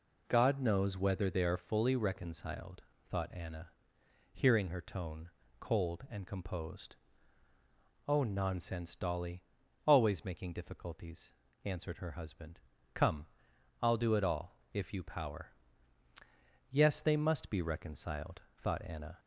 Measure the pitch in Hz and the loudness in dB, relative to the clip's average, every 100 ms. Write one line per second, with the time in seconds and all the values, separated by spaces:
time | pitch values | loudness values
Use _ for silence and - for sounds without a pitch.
0 | _ _ _ 120 127 139 127 98 98 95 | _ _ _ 4 6 4 2 4 2 2
1 | 98 95 98 92 87 90 - 110 120 131 | 0 2 2 2 2 0 0 0 2 2
2 | 104 92 87 82 80 82 87 90 - _ | 0 -2 -8 -6 -8 -8 -10 -14 -20 _
3 | _ 92 80 90 82 80 82 _ _ _ | _ -4 -4 -6 -8 -8 -12 _ _ _
4 | _ _ _ - 135 113 92 87 - 98 | _ _ _ 2 4 4 2 -4 -6 -6
5 | 82 78 85 _ _ _ - 110 87 85 | -4 -6 -12 _ _ _ 0 0 2 -4
6 | - 107 95 98 - 90 80 92 - - | -8 -8 -6 -8 -4 -6 -6 -10 -16 -20
7 | _ _ _ _ _ _ _ _ _ _ | _ _ _ _ _ _ _ _ _ _
8 | - 147 120 98 95 92 - 90 85 - | 0 0 2 0 0 0 -4 -6 -6 -4
9 | 92 87 87 90 _ _ _ _ - 143 | -2 -2 -4 -8 _ _ _ _ 6 8
10 | 110 98 95 87 90 87 - - 87 80 | 6 2 -4 -6 -6 -6 -8 -10 -8 -8
11 | 82 80 - _ _ _ 101 90 - 82 | -10 -12 -16 _ _ _ -6 -4 -4 -6
12 | 87 82 80 - 80 82 _ _ _ - | -6 -6 -8 -10 -14 -14 _ _ _ 2
13 | 127 76 80 _ _ _ _ _ 117 113 | 2 2 -10 _ _ _ _ _ 2 4
14 | 117 107 92 78 82 - _ 104 92 95 | 4 4 4 0 -4 -16 _ -6 -4 -6
15 | - - 78 76 - _ _ _ _ _ | -6 -6 -6 -8 -14 _ _ _ _ _
16 | _ - - _ _ _ _ 135 151 - | _ -20 -20 _ _ _ _ 4 4 4
17 | 156 151 151 160 - 98 82 78 80 76 | 2 2 2 0 0 0 0 -2 -4 -6
18 | - 76 80 - - _ - 85 82 80 | -4 -4 -6 -12 -18 _ -4 -2 -4 -8
19 | 76 90 | -8 -12